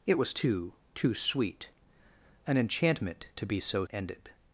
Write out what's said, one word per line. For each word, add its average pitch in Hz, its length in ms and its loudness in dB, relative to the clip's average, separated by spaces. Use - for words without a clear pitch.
"It 185 100 4
was 127 160 2
too, 90 400 0
too 123 180 2
sweet - 560 0
an 139 100 4
enchantment 117 800 0
to - 100 -6
be 101 140 -2
so 95 300 0
ended." 95 400 -8